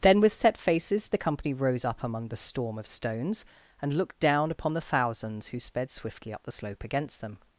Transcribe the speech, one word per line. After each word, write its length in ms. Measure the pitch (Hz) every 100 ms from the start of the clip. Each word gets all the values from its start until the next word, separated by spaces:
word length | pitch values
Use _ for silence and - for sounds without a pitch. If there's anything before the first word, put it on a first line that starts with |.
Then, 180 | 190 202
with 140 | 214
set 240 | - 226 -
faces, 520 | - 165 - 208 -
the 80 | 202
Company 360 | - 147 151
rose 320 | 131 135 127
up 180 | 120 113
among 260 | 123 113 113
the 60 |
storm 440 | 113 - - 117 110
of 80 | 104
stones, 580 | - 117 113 151 214 - - _ _
and 140 | 143
looked 240 | 147 - -
down 300 | 151 147 156
upon 240 | 160 156
the 80 | 160
thousands 680 | - 139 123 113 110 107 -
who 120 | 123
sped 320 | - 123 131
swiftly 440 | - 110 - 110
up 100 | 107
the 80 | -
slope 360 | - 104 101
against 380 | - 139 151 -
them. 180 | 110 101 _